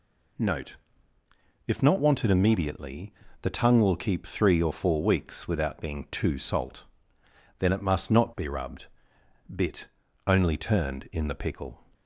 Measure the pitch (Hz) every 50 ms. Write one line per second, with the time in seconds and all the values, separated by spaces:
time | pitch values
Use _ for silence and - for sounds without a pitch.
0 | _ _ _ _ _ _ _ - 120 101 82 69 65 - - - _ _ _ _
1 | _ _ _ _ _ _ _ _ _ _ _ _ _ - 113 - 131 143 185 -
2 | 139 151 143 - - 104 95 92 95 110 113 92 80 73 - - 73 67 67 76
3 | 92 107 _ _ - - - - - - - - 120 120 123 117 107 98 92 -
4 | - 110 95 85 - - - - 110 101 87 82 85 80 - - - 92 82 76
5 | 82 107 95 76 76 - - - - - 82 78 78 76 - - - 78 73 73
6 | 69 _ - - 107 90 71 65 - - - 78 64 65 - - - - _ _
7 | _ _ _ _ _ _ _ - _ _ _ _ 92 90 92 98 101 98 95 95
8 | - - 107 113 117 - - - 82 71 69 67 65 64 67 71 - - - _
9 | _ _ _ _ _ _ _ _ _ - - 95 95 80 - - - - _ _
10 | _ _ _ _ _ - 95 95 92 85 78 - - - 110 98 76 69 67 67
11 | - - - 82 78 73 69 - - 80 71 - 73 65 58 - _ _ _ _
12 | _